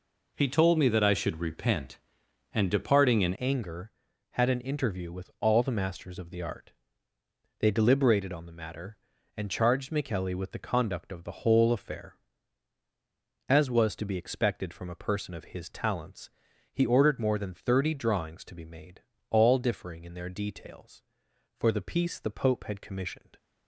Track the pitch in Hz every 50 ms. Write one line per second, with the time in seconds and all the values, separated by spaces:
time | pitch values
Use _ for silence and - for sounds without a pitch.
0 | _ _ _ _ _ _ _ - 147 127 - - 165 170 170 160 147 120 104 110
1 | 104 101 101 - - 101 82 80 85 82 80 - - 120 104 78 67 65 - _
2 | _ _ _ _ _ _ _ _ _ _ - 113 98 90 101 98 - - 143 143
3 | 143 127 120 107 92 87 92 - 123 131 139 131 101 85 82 87 101 - _ _
4 | _ _ _ _ _ _ _ - 123 127 127 123 120 131 131 117 139 113 92 92
5 | 87 85 87 90 87 - _ _ - 110 107 113 120 135 120 101 95 95 92 -
6 | - 92 90 95 92 87 90 87 85 80 - - _ - _ _ _ _ _ _
7 | _ _ _ _ _ _ _ _ _ _ _ _ - 110 101 113 107 113 135 139
8 | 139 123 110 101 95 92 87 82 85 85 82 82 82 80 82 82 87 107 110 _
9 | _ _ _ _ _ _ _ - 104 98 - - 113 117 127 135 135 - 156 151
10 | - - 107 95 95 92 92 92 98 - - 101 - - - 123 123 101 92 82
11 | _ _ 92 85 87 - - - - 117 113 113 117 117 120 117 _ - - -
12 | - - _ _ _ _ _ _ _ _ _ _ _ _ _ _ _ _ _ _
13 | _ _ _ _ _ _ _ _ _ - 135 147 147 127 123 117 110 107 - -
14 | 107 98 98 90 - - - - 113 104 - _ 98 85 - - 90 90 85 _
15 | - - 104 98 - - 87 82 - - - 90 85 - - - - 110 107 85
16 | 78 80 - - - - _ _ _ _ _ _ _ _ _ - 131 101 120 135
17 | 143 151 139 117 113 107 107 104 101 95 92 - _ - 123 131 139 156 156 135
18 | - 113 107 90 80 80 80 78 - - 85 85 82 80 85 82 - 92 90 -
19 | _ _ _ _ _ _ - 110 110 120 131 131 120 127 107 - - 90 82 80
20 | 85 87 85 87 87 92 90 101 101 98 - - - - 69 - - _ - -
21 | _ _ _ _ _ _ _ _ _ _ _ _ - 117 101 104 - - - 175
22 | 175 170 - - - 107 - - - 131 127 - - - 104 101 - - 98 95
23 | 92 - - - _ _ - _ _ _ _ _ _